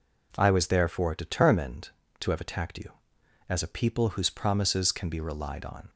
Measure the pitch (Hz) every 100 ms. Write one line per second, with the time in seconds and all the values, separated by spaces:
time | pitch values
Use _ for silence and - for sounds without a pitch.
0 | _ _ _ - 101 95 - 92 85 -
1 | 85 80 85 - 165 95 67 78 - _
2 | _ _ - 80 - - 82 - - -
3 | _ _ _ _ - 90 90 - 117 -
4 | 113 - 90 - 104 101 101 95 92 -
5 | 85 82 80 76 73 71 - - -